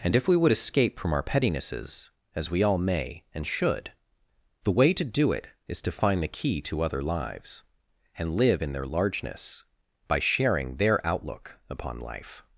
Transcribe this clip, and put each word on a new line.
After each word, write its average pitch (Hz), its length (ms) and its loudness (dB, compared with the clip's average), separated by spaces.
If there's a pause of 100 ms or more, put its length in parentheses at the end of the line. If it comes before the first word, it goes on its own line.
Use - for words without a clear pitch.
And 87 120 2
if 127 120 4
we 180 100 6
would 165 140 6
escape - 480 2
from 85 140 0
our 71 100 2
pettinesses, 65 840 -2 (260)
as 85 160 -4
we 87 120 2
all 101 140 4
may 87 460 -2 (100)
and 78 120 -6
should, - 460 -2 (720)
the 104 80 2
way 127 220 6
to 180 100 0
do 139 280 0
it - 180 -4 (180)
is - 160 -2
to - 80 0
find 95 320 2
the 78 40 -2
key 98 340 -2
to 78 200 -4
other 78 200 -2
lives, 69 640 -4 (540)
and 82 180 -2
live 101 280 2
in 73 120 -4
their 67 140 -4
largeness, - 760 -4 (420)
by 76 120 2
sharing 71 580 0
their 107 280 2
outlook - 540 -4 (100)
upon 64 300 -8
life. 58 440 -12 (160)